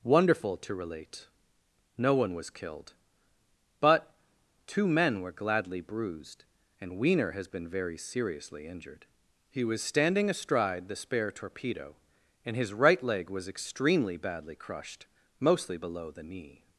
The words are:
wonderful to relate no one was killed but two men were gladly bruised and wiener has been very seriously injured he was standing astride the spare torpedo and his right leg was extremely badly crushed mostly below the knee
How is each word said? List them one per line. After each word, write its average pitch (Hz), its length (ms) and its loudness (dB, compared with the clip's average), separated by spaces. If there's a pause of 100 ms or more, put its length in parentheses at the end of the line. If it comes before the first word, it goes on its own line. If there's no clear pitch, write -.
wonderful 143 540 4
to - 160 -8
relate 82 540 -8 (680)
no 131 200 4
one 110 180 2
was 85 160 -6
killed - 460 -12 (840)
but 156 360 4 (500)
two 208 220 0
men 156 340 4
were 90 100 -6
gladly 104 480 -2
bruised 87 640 -8 (360)
and 90 180 -8
wiener 127 360 2
has 95 140 -6
been 85 200 -8
very 85 320 -4
seriously 80 680 -6
injured 82 400 -14 (420)
he 131 160 -2
was 113 200 0
standing 185 440 2
astride 101 600 0
the 101 80 -6
spare 110 360 -2
torpedo 87 680 -8 (460)
and 113 120 -6
his 113 180 -2
right 147 300 6
leg 98 260 0
was 95 180 -6
extremely 131 680 0
badly 80 380 -6
crushed - 500 -12 (340)
mostly 135 380 2
below 85 360 -8
the 78 120 -16
knee 80 400 -14 (140)